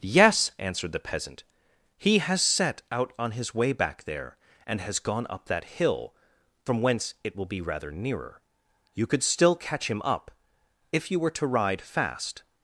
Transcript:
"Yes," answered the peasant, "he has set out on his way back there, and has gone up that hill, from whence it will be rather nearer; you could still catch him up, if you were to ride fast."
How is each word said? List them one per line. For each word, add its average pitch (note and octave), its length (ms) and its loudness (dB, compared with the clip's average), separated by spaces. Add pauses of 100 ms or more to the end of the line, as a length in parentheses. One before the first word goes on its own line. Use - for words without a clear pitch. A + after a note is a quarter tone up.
"Yes," F#3 540 6
answered F#2 360 -4
the - 120 -4
peasant, - 380 -6 (560)
"he G#3 180 6
has F3+ 240 0
set - 400 2 (100)
out B2 280 -2
on A#2 140 -4
his A#2 200 -6
way A#2+ 180 2
back F2 340 -2
there, C#2 300 -8 (300)
and G#2+ 160 -4
has G2 200 -4
gone A2+ 280 -2
up - 180 -10
that E2+ 180 -2
hill, D#2+ 500 -2 (480)
from A#2 180 0
whence A#2+ 340 0 (100)
it G#2+ 100 -6
will G2 120 -4
be F#2+ 140 -4
rather D#2 300 -4
nearer; E2+ 500 -6 (540)
you A2 140 0
could C3 160 0
still F3 320 4
catch - 340 -6
him G#2+ 140 -2
up, - 280 -2 (600)
if - 200 -2
you F#3 80 0
were E3 120 2
to D3+ 160 -2
ride G#2 340 2
fast." - 640 -6 (200)